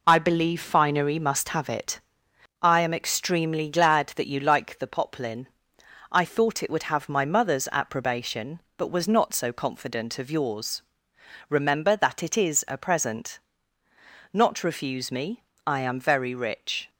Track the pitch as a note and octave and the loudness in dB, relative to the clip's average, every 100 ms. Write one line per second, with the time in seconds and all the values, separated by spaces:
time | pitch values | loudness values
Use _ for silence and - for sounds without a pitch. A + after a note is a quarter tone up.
0 | - E3 D#3+ E3+ E3 E3+ - E3+ D3 D3 | 6 6 4 2 2 -2 0 2 4 2
1 | C#3+ D#3+ D3 C#3+ - D#3+ C3+ A#2 - - | 0 0 -2 -2 -2 -4 -4 -6 -6 -10
2 | _ _ _ _ _ _ F3 E3+ E3+ E3 | _ _ _ _ _ _ 4 4 2 -2
3 | - - - E3+ D#3+ D#3+ D#3 D3+ E3 D#3 | -4 -4 0 0 0 -2 0 4 6 6
4 | C#3+ - - C#3 C#3+ D3 A#2 - C3 - | 2 -4 -4 0 4 2 2 -10 -6 -4
5 | - - A#2+ A2+ C3+ _ _ _ - - | -4 -6 -8 -8 -12 _ _ _ -20 -20
6 | - F3+ - - A3+ - - D#3 - D3+ | 0 0 2 2 2 2 -4 -4 0 -2
7 | - C#3 C#3 G3+ A3 C3+ - - - C3+ | 0 -2 2 0 2 -2 -2 -4 -4 -4
8 | B2+ A#2+ A#2 A#2 A#2+ E3+ _ - F3 F3 | -2 -4 -6 -8 -8 -12 _ -8 -4 -2
9 | E3+ A3+ - - A#2+ - C3+ - B2+ A#2 | 2 2 2 -2 -4 -4 -6 -6 -8 -6
10 | A2+ - B2+ D#3 C3 G#2+ G#2+ - _ _ | -6 -8 -4 -2 -2 -4 -6 -8 _ _
11 | _ _ - - - D3 C#3+ D3 D#3+ G#3 | _ _ -20 -20 -2 0 2 2 2 2
12 | C3 - E3+ A3+ F3+ D3 - C3+ - E3 | 2 0 -2 0 2 0 -2 -8 0 0
13 | A#2+ A2 - - _ _ _ _ _ _ | 0 -6 -10 -16 _ _ _ _ _ _
14 | - - - F#3 A#3 - F3 D#3 C#3 C3 | -20 -20 -6 2 2 2 -4 -4 -6 -6
15 | B2 B2+ D#3 A#3+ _ _ - C#3 C3 B2+ | -6 -6 -6 -10 _ _ -4 -2 -2 -2
16 | D#3 C#3 B2+ B2 A2+ - - - - | 2 2 0 -4 -4 -4 -6 -8 -8